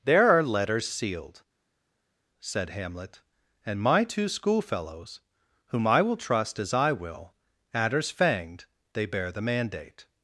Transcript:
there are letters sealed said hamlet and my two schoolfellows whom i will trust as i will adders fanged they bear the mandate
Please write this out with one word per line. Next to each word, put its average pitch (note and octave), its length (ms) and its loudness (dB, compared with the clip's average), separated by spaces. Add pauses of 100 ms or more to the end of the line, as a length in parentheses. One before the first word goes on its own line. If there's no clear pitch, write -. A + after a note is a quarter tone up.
there F3+ 240 6
are E3+ 140 8
letters A2 480 0
sealed F2 540 -8 (960)
said F#2 320 -4
hamlet F2+ 500 -10 (420)
and G#2 160 -4
my C#3+ 240 4
two G#3 280 -2
schoolfellows F2+ 920 -4 (460)
whom A2+ 200 0
i A#2 140 6
will A3 160 0
trust - 420 -2
as G2 140 -4
i C#3 220 2
will E2+ 400 -10 (400)
adders A#2 360 0
fanged F2+ 540 0 (300)
they A2 100 0
bear F#2+ 260 -4
the G#2 120 -8
mandate A2+ 640 -4 (180)